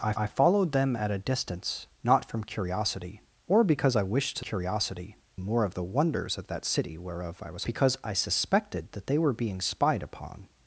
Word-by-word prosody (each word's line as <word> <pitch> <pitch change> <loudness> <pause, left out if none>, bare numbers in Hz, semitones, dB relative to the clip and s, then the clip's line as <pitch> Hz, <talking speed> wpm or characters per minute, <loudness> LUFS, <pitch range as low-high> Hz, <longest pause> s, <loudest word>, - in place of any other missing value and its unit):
I 110 - +1
I 105 - 0
followed 175 - +4
them 135 -2 +2
at 105 -2 -2
a 100 - -1
distance, 95 -5 -3 0.2
not - - +5
from 110 -1 -5
curiosity, 100 -1 -3 0.3
or 220 +5 +7
because 140 - +3
I 105 - +4
wished 125 +9 -1
to - - -4
curiosity 95 0 -3 0.2
more 110 +4 0
of 95 - -5
the 90 - -4
wonders 145 - 0
of - - -10
that - - -6
city 80 - -1
whereof 90 0 -8
I - - -10
was - - -6
because 130 +2 +2
I 105 - -4
suspected 90 - +1
that 100 - -11
they 145 +2 +2
were 155 -5 +3
being 110 -5 -4
spied 95 - +1
upon. - - -13
105 Hz, 195 wpm, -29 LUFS, 95-135 Hz, 0.3 s, or